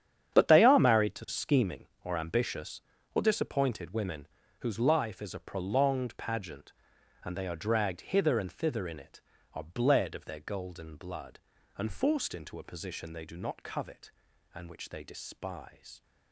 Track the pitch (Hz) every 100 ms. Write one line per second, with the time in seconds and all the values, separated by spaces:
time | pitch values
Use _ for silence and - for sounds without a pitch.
0 | _ _ _ - - 160 233 277 127 113
1 | 107 - - - - 139 98 73 - _
2 | 90 85 80 117 127 - 78 - _ _
3 | _ - 196 202 - - 135 113 82 107
4 | 98 78 69 _ _ _ 120 98 127 160
5 | 113 - 101 104 - 95 92 123 139 131
6 | 123 - - 113 90 69 - _ _ _
7 | _ _ 87 90 92 85 107 113 101 90
8 | - 196 156 120 92 - 160 113 87 80
9 | 67 - _ _ _ - 78 - 127 135
10 | 87 82 - 78 - 101 92 85 80 76
11 | 90 85 67 - _ _ _ - 165 -
12 | 285 311 - 87 80 85 - 87 92 -
13 | 82 82 80 85 113 - - 151 - -
14 | - _ _ _ _ 87 87 82 - 80
15 | 76 - - - 98 85 67 - - -
16 | _ _ _